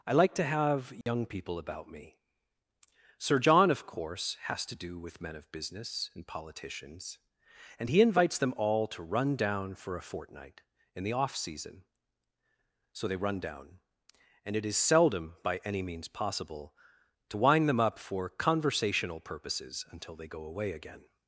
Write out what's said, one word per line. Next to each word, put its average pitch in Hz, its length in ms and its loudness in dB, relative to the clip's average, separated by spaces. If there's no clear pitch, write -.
I 123 60 0
like 170 220 6
to 180 80 0
have 147 480 0
young 120 360 -2
people 87 320 -6
about 78 280 -8
me. 78 280 -16
Sir - 180 4
John, 160 320 8
of - 160 0
course, 85 560 -6
has - 240 -6
to - 100 -10
do 87 220 -8
with 85 240 -10
men 80 140 -8
of 76 160 -16
business - 640 -8
and 85 100 -12
politicians; 78 960 -12
and 120 100 -4
he 156 140 6
invites 175 380 6
them 127 180 2
all 107 300 2
to 85 260 -8
run 135 220 2
down 101 400 0
for 92 200 -6
a 85 120 -10
fortnight 71 560 -12
in 90 80 -6
the 107 100 0
off 131 220 0
season. - 480 -8
So - 140 -4
they 95 140 0
run 101 180 0
down; 78 380 -10
and 104 120 -4
it 107 100 0
is 104 240 0
seldom 104 540 4
by 90 200 -2
any 98 200 -2
means 85 240 -6
possible 78 680 -6
to 104 80 -6
wind 147 340 6
them 120 120 4
up 110 180 2
for 92 300 -4
conversational 117 880 0
purposes - 720 -8
until 85 240 -12
they 80 140 -12
go 80 160 -10
away 95 260 -4
again." 73 380 -12